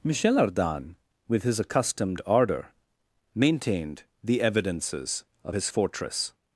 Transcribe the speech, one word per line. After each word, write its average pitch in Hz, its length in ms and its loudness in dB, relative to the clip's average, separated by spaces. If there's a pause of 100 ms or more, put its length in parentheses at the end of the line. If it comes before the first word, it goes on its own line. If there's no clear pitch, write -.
Michel 214 360 4
Ardan, 87 580 0 (320)
with 113 160 0
his 117 160 0
accustomed 104 640 -2
ardor, 98 440 2 (680)
maintained 107 680 0 (200)
"the 117 180 0
evidences" 92 840 -2 (180)
of 92 120 -6
his 101 180 -2
fortress. - 640 -4 (240)